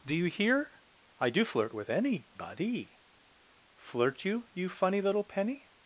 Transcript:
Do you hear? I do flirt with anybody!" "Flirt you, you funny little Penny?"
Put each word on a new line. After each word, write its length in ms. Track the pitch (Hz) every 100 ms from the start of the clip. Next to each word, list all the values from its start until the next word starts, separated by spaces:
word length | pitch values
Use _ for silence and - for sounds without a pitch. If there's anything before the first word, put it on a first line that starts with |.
Do 100 | 135
you 100 | 160
hear? 440 | 175 - 214 269 294 - _ _ _ -
I 100 | 127
do 160 | 139
flirt 280 | 226 120 110
with 160 | 110 104
anybody!" 1080 | 131 277 185 - - 87 - 208 220 101 - _ _ _ _ - - _
"Flirt 500 | - - 123 123 131
you, 200 | 190 226 -
you 160 | 180 180
funny 320 | - 190 202
little 220 | 196 208
Penny?" 480 | 202 - 208 277 - -